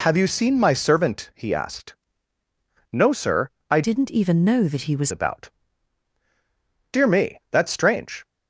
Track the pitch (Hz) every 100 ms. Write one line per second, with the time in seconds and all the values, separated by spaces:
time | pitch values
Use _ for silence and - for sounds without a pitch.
0 | 165 160 190 - 233 269 196 131 - 160
1 | 160 101 - _ 110 76 53 - - _
2 | _ _ _ _ _ _ _ _ _ 117
3 | 233 294 107 82 131 _ _ 151 160 226
4 | 269 233 180 170 185 247 175 143 151 143
5 | 143 - 76 - - _ _ _ _ _
6 | _ _ _ _ _ _ _ _ _ 254
7 | 269 180 160 - _ 147 175 - 185 233
8 | - - - _